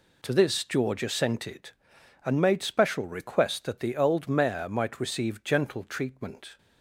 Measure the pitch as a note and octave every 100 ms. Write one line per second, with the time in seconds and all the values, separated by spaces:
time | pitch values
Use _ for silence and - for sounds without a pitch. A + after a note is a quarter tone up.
0 | _ _ - C3 F3 - - C#3 A2+ G2
1 | A#2 - B2 A#2 - - - _ _ -
2 | - _ - C#3 F#3 G3 - - G#3 -
3 | F#2 F2+ - - A#2 - - - A#2+ C#3
4 | C#3 E3 C3+ C#3+ C#3 F2+ F2 A2 A2+ -
5 | B2 - A2+ G#2 - D3 C#3 A#2 F#2+ -
6 | C3 C3 G#2+ C#3 - - _ _